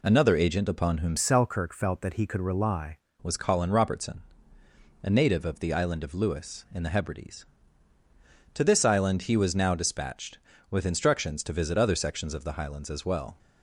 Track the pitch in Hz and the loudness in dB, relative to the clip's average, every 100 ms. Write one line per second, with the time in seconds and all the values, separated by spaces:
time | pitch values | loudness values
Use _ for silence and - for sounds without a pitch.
0 | - 120 131 80 87 95 101 85 85 82 | 6 6 6 6 4 2 -2 0 0 0
1 | 85 80 - 127 120 - 82 - 98 92 | -2 -2 2 2 2 -2 -6 -2 -2 -2
2 | 95 - 104 98 92 92 107 90 76 76 | -4 -2 -2 -2 -2 0 0 -2 -6 -14
3 | _ _ 87 - - 92 87 107 110 - | _ _ -8 -4 0 0 2 2 2 -2
4 | - - - - - - - - - _ | -8 -12 -16 -20 -20 -20 -20 -20 -20 _
5 | 98 107 147 85 82 76 85 78 87 80 | 2 4 4 2 -2 -4 -2 0 0 -2
6 | 73 87 104 71 - - - 87 80 101 | -6 -2 -2 -2 -10 -16 -12 -6 -2 -2
7 | 78 - - - - _ _ _ _ _ | -2 -10 -14 -18 -20 _ _ _ _ _
8 | _ _ _ - _ - 151 208 117 101 | _ _ _ -20 _ 0 2 4 4 4
9 | 95 92 - 113 95 92 92 87 - - | 2 0 2 2 2 2 0 0 -2 -4
10 | 67 - - - _ - _ 98 90 82 | -8 -10 -14 -16 _ -20 _ -2 0 2
11 | 151 147 85 76 - 82 78 85 101 85 | 2 2 -2 -6 -4 -2 0 2 2 2
12 | 76 - 78 73 76 76 73 73 73 76 | -2 -6 -8 -6 -8 -6 -8 -8 -8 -6
13 | 92 87 58 - _ _ | -4 -4 -6 -16 _ _